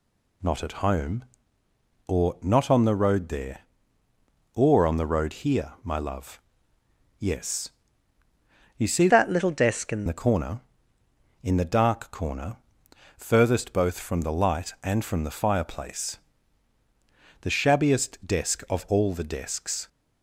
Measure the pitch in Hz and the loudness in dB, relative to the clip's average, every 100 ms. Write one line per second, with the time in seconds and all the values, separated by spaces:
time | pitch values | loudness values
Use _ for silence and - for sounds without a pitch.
0 | _ _ _ _ 90 80 78 - 101 92 | _ _ _ _ -4 -4 -6 -2 0 0
1 | 71 113 - _ _ _ _ _ _ _ | -2 -6 -8 _ _ _ _ _ _ _
2 | - 92 87 - 90 123 - 127 110 101 | -2 0 0 0 2 2 4 4 4 2
3 | 101 98 85 73 65 - _ _ _ _ | 2 0 -2 -8 -8 -12 _ _ _ _
4 | _ _ _ _ _ - 143 131 82 80 | _ _ _ _ _ 2 4 6 4 2
5 | 80 80 78 - 147 123 73 - 85 78 | 0 0 -2 -4 -2 -2 -4 -12 -6 -6
6 | 73 67 - - _ _ _ _ _ _ | -6 -10 -14 -20 _ _ _ _ _ _
7 | _ _ 98 67 - - - _ _ _ | _ _ -4 -4 -6 -8 -10 _ _ _
8 | _ _ _ _ _ _ _ _ 110 - | _ _ _ _ _ _ _ _ -2 2
9 | 175 226 220 180 180 156 120 - - 107 | 6 6 4 0 0 2 2 2 -6 -4
10 | 101 - 120 101 69 107 _ _ _ _ | -4 0 2 2 0 -8 _ _ _ _
11 | _ _ _ _ 92 92 85 113 117 - | _ _ _ _ 0 0 2 2 2 0
12 | - - 80 67 76 113 _ _ _ - | -10 -8 -8 -6 -10 -12 _ _ _ -20
13 | - _ - 113 117 120 - 95 90 - | -20 _ 2 4 4 2 0 0 0 -2
14 | - 87 78 80 98 78 - - 95 104 | -4 -2 -2 0 0 0 -6 -10 -4 -4
15 | - 87 76 - 107 98 80 - 67 - | -2 -4 -4 -2 0 0 -4 -10 -12 -10
16 | - - _ _ _ _ _ _ _ _ | -10 -12 _ _ _ _ _ _ _ _
17 | _ _ - _ 92 - 143 143 147 135 | _ _ -20 _ -6 0 2 4 4 2
18 | - - - 90 - - - 90 - 101 | 0 -8 -2 -2 0 -6 -4 -4 0 2
19 | 104 87 78 76 65 - - - - _ | 2 -2 -6 -6 -8 -10 -8 -8 -10 _
20 | _ _ | _ _